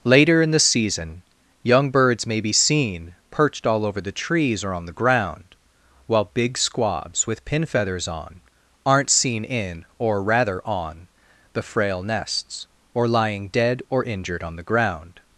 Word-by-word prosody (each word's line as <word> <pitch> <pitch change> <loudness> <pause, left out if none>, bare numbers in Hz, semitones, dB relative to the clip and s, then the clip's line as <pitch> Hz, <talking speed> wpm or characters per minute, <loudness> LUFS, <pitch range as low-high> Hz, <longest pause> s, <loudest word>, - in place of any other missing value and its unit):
Later 150 +7 +7
in 160 - +3
the 155 0 +3
season 90 - +2 0.4
young 130 +4 +4
birds 130 -4 +3
may 110 -1 -2
be 110 -1 -3
seen 100 - +3 0.2
perched 150 -4 0
all 110 -1 +1
over 100 -1 -4
the 100 - -8
trees 135 - -1
or 95 -1 -5
on 85 -1 -8
the - - -12
ground, 125 +4 0 0.5
while 105 -5 +1
big 120 +1 -1
squabs 85 +6 -1
with 110 -1 -6
pin 150 +2 -2
feathers 95 - -2
on 80 +1 -11 0.5
aren't 135 +1 +4
seen 115 -5 +4
in, 95 -9 -6
or 110 -5 -1
rather 110 -3 +1
on, 90 -4 -7 0.4
the - - -4
frail 95 -3 -2
nests, 90 - -5 0.3
or 120 -1 0
lying 110 -4 0
dead 120 +4 0
or 130 -1 -1
injured 95 -7 -6
on 85 -1 -9
the 85 - -13
ground. 90 -6 -2
110 Hz, 165 wpm, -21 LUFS, 90-125 Hz, 0.5 s, Later